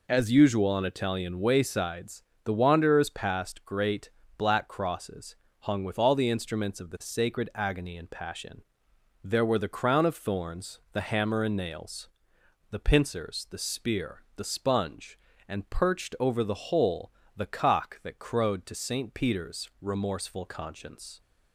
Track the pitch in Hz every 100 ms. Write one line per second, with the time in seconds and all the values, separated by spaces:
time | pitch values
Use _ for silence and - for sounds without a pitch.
0 | - 127 110 127 147 113 98 98 95 -
1 | 95 95 90 90 107 135 127 107 87 87
2 | 85 - _ _ - 107 131 156 156 147
3 | 147 - 101 92 92 - - 101 104 104
4 | - _ - - 104 107 - - 95 87
5 | - - - - _ _ - 101 95 -
6 | 120 139 123 113 - 110 101 - 90 90
7 | - - 117 120 113 - 101 95 87 85
8 | 85 - 85 85 - - _ _ _ _
9 | _ _ 98 113 113 110 101 - 123 143
10 | 165 - - 95 85 85 - - _ 104
11 | - 107 107 110 110 101 87 80 85 -
12 | - _ _ _ _ _ _ 107 - 147
13 | 143 90 76 - - 92 - - 117 107
14 | - - _ - - - 135 123 82 58
15 | - - _ _ - 101 - - 180 180
16 | - - 131 117 104 101 - 170 110 82
17 | - _ _ - 104 - 143 92 - -
18 | - - - 120 110 98 - 107 - 123
19 | 120 - 131 95 82 - - _ 98 98
20 | 98 95 - 95 87 - 80 - - -
21 | - - _ _ _